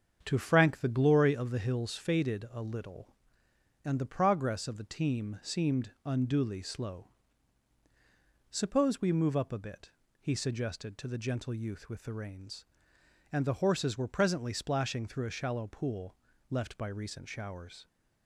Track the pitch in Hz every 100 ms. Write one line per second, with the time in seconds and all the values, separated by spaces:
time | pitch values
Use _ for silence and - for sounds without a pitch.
0 | _ _ - 131 - 165 160 - 127 120
1 | 143 151 147 127 123 120 107 123 117 -
2 | - 165 135 107 117 120 110 117 101 87
3 | - _ _ _ _ _ _ _ 147 135
4 | 127 - 190 185 131 107 - 110 110 -
5 | 160 120 104 104 - - 160 135 117 _
6 | 143 131 127 143 120 95 95 - 113 90
7 | - _ _ _ _ _ _ _ _ _
8 | _ _ _ _ _ - 202 269 277 220
9 | 185 165 160 139 123 113 104 - - _
10 | _ _ - 127 131 117 117 - 110 101
11 | 127 120 117 120 - 113 113 98 - 117
12 | - 110 104 95 95 - _ _ _ _
13 | _ _ _ 147 135 127 190 185 139 113
14 | 123 - 196 175 120 113 - 139 127 123
15 | 113 - 117 - 131 120 107 - 147 104
16 | 90 - _ _ _ 127 110 - 104 101
17 | 104 - 95 - 101 90 90 - - _
18 | _ _